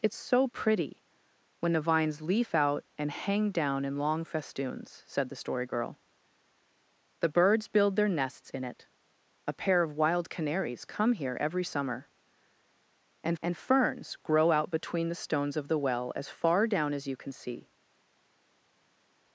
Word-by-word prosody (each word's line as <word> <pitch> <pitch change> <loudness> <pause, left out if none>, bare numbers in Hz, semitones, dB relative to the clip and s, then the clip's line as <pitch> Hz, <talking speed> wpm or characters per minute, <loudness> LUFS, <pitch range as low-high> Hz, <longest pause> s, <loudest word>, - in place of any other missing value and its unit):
"It's 215 0 +1
so 260 0 +3
pretty, 220 - -1 0.6
when 170 0 +1
the 160 -1 0
vines 160 -1 +2
leaf 200 +4 +1
out 145 -2 +3
and 150 0 -2
hang 205 +6 0
down 140 -6 0
in 140 +1 -3
long 155 +3 0
festoons," 145 -5 -6
said - - -2
the - - -9
Story 125 0 -3
Girl. 120 -1 -3 1.2
"The 165 - +2
birds 195 +7 +5
build 200 -2 +4
their 210 0 +4
nests 140 -7 -2
in 130 - -6
it. 125 - -9 0.6
A - - -2
pair 180 -2 +3
of 150 -3 -4
wild 165 +2 +2
canaries 155 -6 -3
come 220 +4 +2
here 130 - -4
every 180 +5 0
summer. 140 -5 -3 1.1
And 170 +1 0
and 175 +1 -1
ferns 260 +9 +1
grow 155 +1 +4
out 155 0 +2
between 165 +1 -1
the 170 +1 -5
stones 145 -1 -1
of 145 -2 -3
the 160 - +2
well 125 -3 -1
as 140 - -5
far 175 +6 +3
down 155 -10 +1
as 140 0 -5
you 135 -1 -3
can 135 - -10
see. 125 -2 -9
160 Hz, 160 wpm, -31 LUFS, 145-180 Hz, 1.2 s, birds